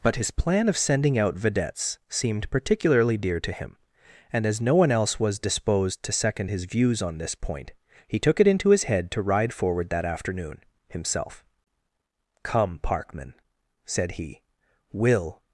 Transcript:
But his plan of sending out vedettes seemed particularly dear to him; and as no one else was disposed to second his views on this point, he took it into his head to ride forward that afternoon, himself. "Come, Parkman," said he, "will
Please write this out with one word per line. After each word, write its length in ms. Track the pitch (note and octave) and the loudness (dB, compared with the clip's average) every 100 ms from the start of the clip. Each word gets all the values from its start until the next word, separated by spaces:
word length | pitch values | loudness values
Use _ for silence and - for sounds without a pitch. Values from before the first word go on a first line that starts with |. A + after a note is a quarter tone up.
But 140 | A#2 | 2
his 160 | A#2+ G#2+ | 0 -2
plan 360 | - E3 F#3+ A3+ | -2 0 2 2
of 100 | - | 0
sending 400 | - C#3 D3 B2 | 2 2 4 2
out 180 | G#2 | 0
vedettes 640 | E2 A2 G2+ E2 - - - _ | 0 -2 0 -4 -6 -8 -8 _
seemed 400 | - A#2+ G#2 - | -4 -2 -2 -2
particularly 680 | C3+ - G#3+ E3+ B2 A#2 A2 | -4 0 2 4 4 4 2
dear 220 | F#2+ E2+ | -2 -2
to 120 | - | -4
him; 260 | E2+ - - _ _ _ - _ | -8 -12 -14 _ _ _ -20 _
and 120 | A#2+ | -2
as 140 | G#2+ G#2 | 0 0
no 140 | A#2+ | 2
one 180 | E3+ E3 | 4 6
else 280 | A2+ G#2+ - | 4 0 0
was 180 | G#2+ G2 | 0 0
disposed 640 | G2+ - - G2+ F#2+ - | -4 -2 0 2 0 -4
to 100 | - | -6
second 380 | - A2 - F#2+ | -2 -2 -2 -4
his 160 | G2+ | -4
views 380 | F2+ A2+ B2 A2+ | -4 2 2 2
on 160 | F#2 D#2+ | -4 -6
this 180 | D#2+ - | -8 -6
point, 360 | - D2 - - _ - _ | -6 -6 -10 -20 _ -20 _
he 120 | A2 | 0
took 200 | D3 D#3+ | 2 4
it 80 | G3+ | 4
into 220 | G3 G3+ | 6 4
his 140 | G3+ | 4
head 280 | - G2 F2 | 4 -2 0
to 100 | - | -4
ride 300 | G2 G2 A#2 | 0 2 0
forward 380 | - F#2 F2 F2 | -2 -2 0 -2
that 160 | E2+ E2+ | -2 -2
afternoon, 580 | D#2+ - F#2 D#2+ - _ _ _ | -4 -6 -8 -10 -14 _ _ _
himself. 560 | E2+ E2 - - - _ _ _ _ _ _ _ _ _ _ | -8 -6 -6 -6 -14 _ _ _ _ _ _ _ _ _ _
"Come, 360 | - A#2 G2+ E2 | -2 0 0 -2
Parkman," 540 | - F2+ - D#2 C2+ - _ _ _ _ | -4 -4 -6 -14 -14 -18 _ _ _ _
said 280 | - - F2+ | -6 -4 -4
he, 300 | - D#2 - _ _ _ _ _ | -6 -12 -14 _ _ _ _ _
"will 480 | F#2+ A#2 A2+ D#2+ - _ | 0 2 2 0 -12 _